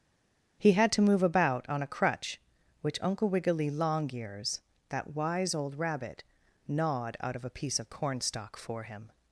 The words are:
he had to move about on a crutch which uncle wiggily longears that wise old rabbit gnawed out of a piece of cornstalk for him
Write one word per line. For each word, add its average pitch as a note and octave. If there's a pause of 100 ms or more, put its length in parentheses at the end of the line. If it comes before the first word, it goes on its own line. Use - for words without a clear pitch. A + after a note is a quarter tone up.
(580)
he G#3
had G#3+
to -
move G3+
about E3
on C#3+
a C#3
crutch - (400)
which D3+
uncle F#3+
wiggily E3+
longears C3 (300)
that C#3
wise E3+
old C#3+
rabbit D3+ (420)
gnawed C#3+
out B2+
of B2
a B2+
piece -
of A#2
cornstalk B2+
for A#2
him A2 (200)